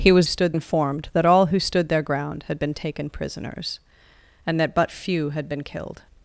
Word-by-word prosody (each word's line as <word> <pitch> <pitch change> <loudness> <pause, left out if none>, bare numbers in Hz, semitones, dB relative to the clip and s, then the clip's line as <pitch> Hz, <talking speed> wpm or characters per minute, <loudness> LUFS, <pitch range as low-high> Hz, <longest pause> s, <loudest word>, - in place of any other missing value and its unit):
He 190 - +9
was 180 -4 +7
stood 175 +2 +1
informed 155 -2 -1
that 165 -1 +3
all 185 +3 +8
who 190 +2 +1
stood 175 -1 +1
their 155 0 +2
ground 145 +1 -4
had 145 - -4
been 145 +1 -2
taken 150 -2 -6
prisoners, - - -8 0.7
and 165 0 0
that 160 -2 +2
but 170 -1 +2
few 170 -6 -3
had 150 -1 -5
been 145 0 -6
killed. - - -11
155 Hz, 200 wpm, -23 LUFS, 145-170 Hz, 0.7 s, He